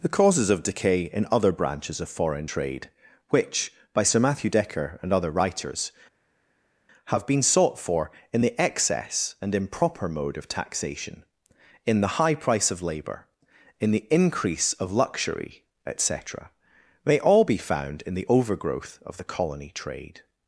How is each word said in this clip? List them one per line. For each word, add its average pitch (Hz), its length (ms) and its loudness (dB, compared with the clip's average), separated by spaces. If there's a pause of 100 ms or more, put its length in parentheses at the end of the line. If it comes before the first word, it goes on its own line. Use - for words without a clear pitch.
The 165 80 0
causes 180 400 6
of 92 140 4
decay 90 500 0
in 104 180 -2
other 107 200 6
branches 73 500 -4
of 82 80 -6
foreign 78 380 -2
trade, 67 440 -6 (420)
which, - 420 0 (200)
by 110 100 2
Sir 113 180 4
Matthew 131 280 0
Decker 85 540 0
and 92 80 -2
other 90 180 2
writers, 87 640 -2 (1160)
have 104 200 0
been 139 160 2
sought - 340 2
for 80 340 -2 (200)
in 117 140 2
the - 180 0
excess - 800 -2
and 98 140 -2
improper 101 520 -2
mode 73 300 -4
of 73 120 -12
taxation, - 760 -8 (640)
in 107 140 4
the 98 180 2
high 160 160 4
price 120 340 0
of 90 140 -4
labour, 78 420 -6 (560)
in 107 100 2
the 107 200 0
increase 156 640 2
of 95 180 -4
luxury, - 720 -2 (220)
et - 120 -8
cetera - 520 -6 (560)
may 143 140 4
all 202 240 6
be 123 120 2
found 73 460 -4
in 92 100 -8
the 92 140 -4
overgrowth 104 800 0
of - 100 -14
the - 80 -12
colony 71 520 -6
trade. 67 460 -12 (260)